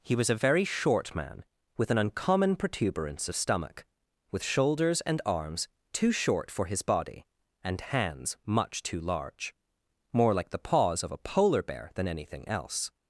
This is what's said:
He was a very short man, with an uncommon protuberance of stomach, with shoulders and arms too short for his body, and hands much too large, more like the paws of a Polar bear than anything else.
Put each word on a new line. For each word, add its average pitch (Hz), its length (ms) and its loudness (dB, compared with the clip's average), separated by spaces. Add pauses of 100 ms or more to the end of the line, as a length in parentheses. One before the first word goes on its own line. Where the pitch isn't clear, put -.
He - 140 0
was 117 140 2
a 120 60 4
very 135 300 4
short - 500 0
man, 67 300 -8 (340)
with 117 140 0
an 117 60 4
uncommon 190 580 2
protuberance 85 760 -2
of 87 80 -6
stomach, - 500 -2 (460)
with 98 120 -4
shoulders 151 580 2
and 160 240 -2
arms 82 420 -2 (240)
too 233 200 2
short - 380 0
for 95 160 -2
his 92 160 -4
body, 82 440 -2 (380)
and 92 160 -2
hands 82 560 -4 (100)
much 107 360 0
too - 180 -6
large, 80 540 -4 (580)
more 117 220 6
like 90 160 -2
the - 80 -6
paws 95 440 2
of 85 100 -6
a - 60 -8
Polar 190 440 2
bear 65 320 -10
than 92 140 0
anything 76 400 -8
else. - 440 -6 (180)